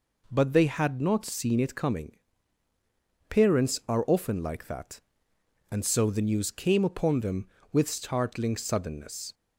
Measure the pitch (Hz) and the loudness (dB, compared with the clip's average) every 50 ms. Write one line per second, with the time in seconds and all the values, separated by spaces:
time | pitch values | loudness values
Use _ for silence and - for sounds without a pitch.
0 | _ _ _ _ _ - 123 135 139 135 139 160 165 143 - - 156 143 135 127 | _ _ _ _ _ -4 0 0 2 4 6 4 4 4 2 0 -2 -2 0 -2
1 | 135 175 214 214 - - - - - 120 117 117 127 135 - - - 143 107 82 | 0 0 0 0 -2 -6 -10 -4 0 2 2 2 0 -2 -4 -4 -2 -2 -2 -2
2 | 76 73 _ _ _ _ _ _ _ _ _ _ _ _ _ _ _ _ _ _ | -6 -10 _ _ _ _ _ _ _ _ _ _ _ _ _ _ _ _ _ _
3 | _ _ _ _ _ _ - 214 220 208 170 127 131 131 - - _ - 117 117 | _ _ _ _ _ _ 4 4 6 6 6 4 2 2 -2 -6 _ -2 -2 0
4 | - - 170 185 - - 107 90 82 78 80 - - - 76 65 - _ - - | 2 2 2 2 2 -4 -4 -2 -2 -4 -6 -6 -8 -10 -10 -10 -10 _ -18 -20
5 | _ _ _ _ _ _ _ _ _ _ _ _ _ _ 104 104 101 - - 117 | _ _ _ _ _ _ _ _ _ _ _ _ _ _ -6 -4 -2 0 0 2
6 | 110 107 98 110 107 107 107 104 101 - _ - - 185 196 202 196 175 - - | 2 2 2 0 0 0 0 0 -2 -4 _ -4 0 2 2 4 2 0 -2 0
7 | - 160 147 127 110 98 95 95 - _ _ _ _ _ - 147 147 - - - | 0 0 0 0 0 -2 -4 -4 -6 _ _ _ _ _ 0 0 0 0 -4 -10
8 | - - 131 123 123 117 - - 113 113 113 - - - 117 101 87 82 78 73 | -8 -4 -2 -2 -2 -2 -2 -4 -2 -2 -2 -4 -4 -2 -2 -2 -2 -4 -10 -10
9 | 73 78 - - - - - _ _ _ _ | -12 -14 -14 -12 -14 -14 -16 _ _ _ _